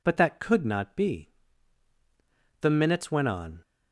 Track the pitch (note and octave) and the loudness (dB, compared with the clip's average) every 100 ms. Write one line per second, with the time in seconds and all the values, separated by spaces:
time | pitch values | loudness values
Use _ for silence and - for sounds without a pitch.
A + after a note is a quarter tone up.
0 | - E3 E3 - - A3+ B2 G2+ G2 - | 0 2 2 0 0 0 2 -4 -4 -4
1 | G3+ F2+ D2 _ _ _ _ _ _ _ | -4 -4 -12 _ _ _ _ _ _ _
2 | _ _ _ _ _ _ D#3 D3+ D#3 F3 | _ _ _ _ _ _ 0 2 2 0
3 | - D3+ C3+ F#2 E2 E2+ _ _ _ | -2 -2 -2 -4 -8 -14 _ _ _